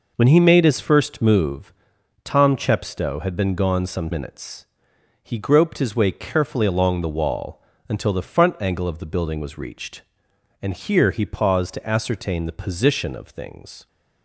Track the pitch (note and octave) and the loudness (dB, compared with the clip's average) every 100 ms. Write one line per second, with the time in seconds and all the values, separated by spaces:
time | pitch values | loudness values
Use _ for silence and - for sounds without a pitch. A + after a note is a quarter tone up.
0 | _ - A#2+ E3+ F3 F3 E3 - - D3 | _ 2 6 6 6 6 4 0 2 2
1 | - - A2 G#2 D2+ C#2 - _ _ _ | 2 0 2 4 2 -6 -14 _ _ _
2 | _ _ - C#3+ C#3+ C3+ - A2 - - | _ _ -2 2 2 2 0 -2 -2 -6
3 | D#2 C#2+ F#2+ F2+ G2 F#2 F#2+ F#2 F2+ - | -4 -2 -4 -2 -2 0 0 0 -2 -4
4 | E2 D#2+ C2 - - - _ _ _ _ | -4 -4 -6 -14 -18 -18 _ _ _ _
5 | _ _ _ A2 G2 D3 E3 - B2 G#2+ | _ _ _ -8 2 4 4 -2 -4 0
6 | G2 - - D#3+ D3 B2+ G#2 F2+ F#2 F2+ | 0 -2 -4 -2 -2 0 0 2 0 0
7 | E2 D#2 D2+ G#1+ G1+ - _ _ _ G#2+ | -4 -2 -2 -4 -8 -16 _ _ _ -4
8 | G#2+ F#2 - - F3+ - G2 F2+ F2+ D#2+ | -2 -4 -4 0 0 0 -6 -4 -6 -6
9 | D#2+ F2+ D#2+ D#2 D2 C#2+ C2 - - - | -6 -4 -4 -6 -8 -10 -14 -12 -16 -16
10 | _ _ _ _ _ _ G2 F#2 - G3+ | _ _ _ _ _ _ -8 -8 0 4
11 | G#2+ F2+ G#2 - G#2 F#2 F2+ - A2 A2 | 4 2 -6 0 0 2 -2 -8 -4 -4
12 | - A2 - F2 E2 - - F2 C3 - | -2 -6 -4 -4 -4 -6 -8 0 0 0
13 | D#2 A#1+ - - G1+ G1+ - - _ _ | -8 -10 -14 -14 -14 -16 -20 -20 _ _
14 | _ _ | _ _